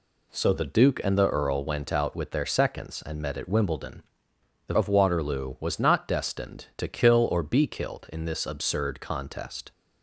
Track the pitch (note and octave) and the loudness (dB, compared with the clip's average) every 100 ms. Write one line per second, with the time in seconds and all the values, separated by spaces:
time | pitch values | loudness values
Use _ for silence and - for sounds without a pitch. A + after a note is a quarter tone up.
0 | _ _ _ - G#2 F#2+ D2 - C#3 - | _ _ _ -2 0 0 0 6 4 4
1 | F#2+ G2 F#2+ D2 C#2+ C#2 C#2+ D2+ C#2+ D#2+ | 0 4 4 2 0 0 -2 -4 -2 -2
2 | D2 E2 D#2 D2+ C#2+ - C#3 - G#1+ - | 0 -2 -4 -4 -2 0 0 -2 -12 -12
3 | - D#2 D2 C2+ - G#2+ F#2+ D2+ B1+ - | -8 -6 -4 -4 0 2 2 0 -4 -12
4 | - _ _ _ _ _ - G2 G2+ G2+ | -20 _ _ _ _ _ 0 0 4 4
5 | F#2+ E2+ D2 C#2 C2+ - E2 - C3+ E3+ | 6 2 0 -2 -4 -4 -4 0 2 2
6 | - D#2+ - - - - - - F2 - | 0 -2 -2 -8 -10 -12 -16 -8 -8 4
7 | A#2+ A#2+ A#2 F2 D2+ B2+ D3+ - - - | 4 6 4 0 2 2 2 -2 -8 -8
8 | - D#2+ D#2+ D#2+ - D2 - D2+ C#2+ C#2 | -10 -6 -4 -4 -6 -4 -4 -2 -2 -4
9 | - D2 C#2+ - G#1+ - - _ _ _ | -6 -6 -4 -8 -10 -12 -16 _ _ _